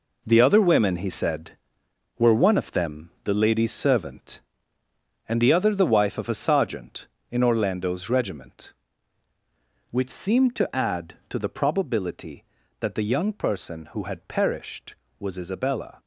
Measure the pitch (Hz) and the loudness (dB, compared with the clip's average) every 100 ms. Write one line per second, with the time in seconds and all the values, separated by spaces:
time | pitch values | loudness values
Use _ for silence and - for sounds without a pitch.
0 | _ _ 110 113 127 208 180 147 104 87 | _ _ 4 6 6 6 4 4 2 0
1 | 95 - 90 78 82 - _ _ _ _ | -2 -2 -2 -4 -10 -20 _ _ _ _
2 | _ _ 117 110 180 196 - 98 82 76 | _ _ 4 6 4 2 0 -4 -4 -6
3 | 85 _ - 101 107 110 113 - 143 120 | -16 _ -4 0 2 2 0 0 2 0
4 | 78 64 - - _ _ _ _ _ _ | -2 -14 -16 -18 _ _ _ _ _ _
5 | _ _ - 117 120 170 208 196 165 107 | _ _ -4 2 4 4 2 2 4 4
6 | 104 - 107 113 - 147 113 69 60 - | 2 -2 -4 -4 0 2 0 -4 -12 -18
7 | - _ _ 123 123 117 101 92 90 90 | -18 _ _ 0 2 2 0 -2 -4 -4
8 | 92 127 107 76 69 - - _ _ _ | -2 -2 -2 -10 -16 -20 -20 _ _ _
9 | _ _ _ _ _ _ _ _ _ 123 | _ _ _ _ _ _ _ _ _ -2
10 | 131 - 190 240 262 - 196 - 113 87 | -2 -2 0 2 2 2 -2 0 -2 -4
11 | 82 - _ 120 101 - 143 170 151 117 | -8 -18 _ -4 -4 -2 0 0 -2 -2
12 | 90 - 85 71 _ _ _ _ 107 101 | -2 -8 -14 -14 _ _ _ _ -4 -2
13 | 104 131 202 202 127 101 - 82 80 110 | 0 0 0 -2 -2 -2 -6 -10 -8 -8
14 | 92 92 - - 190 78 - - - - | -6 -10 -6 -2 -2 -2 -10 -16 -18 -20
15 | _ _ 98 90 87 92 135 131 64 - | _ _ -6 -6 -8 -4 -4 -4 -8 -16